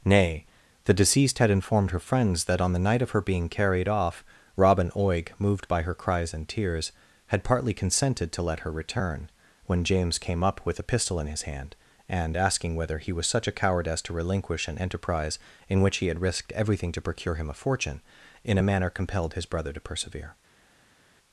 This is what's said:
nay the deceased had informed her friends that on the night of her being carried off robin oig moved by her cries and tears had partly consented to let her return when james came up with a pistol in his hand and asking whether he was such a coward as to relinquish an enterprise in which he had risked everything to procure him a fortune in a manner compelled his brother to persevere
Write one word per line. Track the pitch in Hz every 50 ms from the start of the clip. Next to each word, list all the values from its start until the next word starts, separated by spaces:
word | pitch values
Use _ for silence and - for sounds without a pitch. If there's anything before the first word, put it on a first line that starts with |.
| -
nay | 95 98 101 92 85 80 78 - - _ _ _ _ _ _ _
the | - 98
deceased | 92 98 - - 139 139 127 -
had | - 123 107
informed | 101 98 - - 113 104 98 90
her | 92 87
friends | - - 131 131 120 101 90 80 -
that | - 92 90
on | 90 90 90
the | 87
night | 92 101 113 123 127
of | -
her | - 107
being | 92 - 95 90 85 82
carried | - - 104 98 92 90 90
off | 98 107 104 90 85 - - - - - - _ _ _
robin | - 95 95 98 92 90 87 -
oig | - 101 98 87 85 82 - -
moved | - 101 101 101 95 -
by | _ 87 85 82
her | 90 85
cries | - - - 90 87 85 82 -
and | 80 80 -
tears | - 113 104 90 82 80 78 - - _ _ _ _ _ _
had | - - 98 -
partly | - 127 120 127 120 95
consented | - 98 92 - - 143 135 123 - 87 80
to | - -
let | 87 85 80 -
her | - 87
return | 78 80 80 - - - 95 87 78 - 80 - _ _ _ _ _ _ -
when | - 92 87 85
james | - 95 92 90 85 80
came | - - - 87 85 92
up | 98 - - -
with | 85 82 -
a | - -
pistol | 127 113 - - 95 85
in | 76
his | 76 78 - -
hand | 80 73 69 67 76 - _ _ _ _ _ _ -
and | 95 90 82 80 80
asking | 87 95 95 - - - 85 82
whether | 82 80 76 78 76
he | - -
was | 90 82 82
such | - - 117 -
a | 107
coward | - - - 95 92 87 82
as | 82 80 -
to | - - 85
relinquish | 85 82 87 95 98 - - 85 78 - -
an | - 87
enterprise | 92 90 - 90 - - 87 78 76 78 - - - - - - - _
in | 98 95
which | 98 98 - -
he | 92
had | 87 80 82
risked | 92 92 - - - -
everything | - - 110 107 104 - - 87
to | 82 -
procure | - - 82 - - 90 82
him | 78 80 73
a | 73
fortune | - - 135 135 127 - - 69 69 _ - - - - - - -
in | - 120 104
a | 95
manner | 95 101 98 95 92 87
compelled | - - 95 - - 98 82 80 -
his | 90 80
brother | - - 82 78 71
to | 67 -
persevere | _ - 73 - - - - 71 73 73 - _ _ _ _ _ _ _ _ _ _ _ _ _ _ _ _ _ _ _